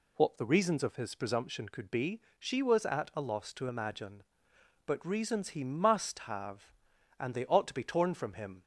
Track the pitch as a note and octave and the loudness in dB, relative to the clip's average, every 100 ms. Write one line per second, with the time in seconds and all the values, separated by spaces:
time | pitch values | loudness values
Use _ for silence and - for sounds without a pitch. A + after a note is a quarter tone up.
0 | _ - D3+ - A2 F3 F3 D#3 A#2+ - | _ 2 2 2 4 4 4 2 0 -2
1 | A2+ - A#2 A#2 - - A2 - G2+ A#2+ | -8 -4 0 0 -2 -8 -8 -10 -4 -2
2 | D3+ A3 _ _ - B3+ C4 A3 - D3 | -2 -4 _ _ -4 0 4 4 4 -2
3 | - - C3+ G#2+ - - B2+ A#2+ G#2+ G#2 | -2 -4 -2 -2 -4 -6 -4 -2 -4 -6
4 | G2+ G2+ - _ _ _ _ _ - C#3+ | -12 -12 -20 _ _ _ _ _ -2 -2
5 | E3 G#3 A3 G#3+ F#3+ D#3+ C3 D3+ G#3+ A3 | 0 -2 0 -2 -2 -4 -4 2 4 4
6 | - - - G2+ G2 G2+ - _ _ _ | 0 -10 -6 -6 -6 -10 -18 _ _ _
7 | _ _ B2+ B2 B2 F3+ - - - E3+ | _ _ -4 -4 4 4 4 -6 0 2
8 | F3+ E3+ A2+ F#2+ G2+ F#2 | 2 2 -6 -6 -10 -10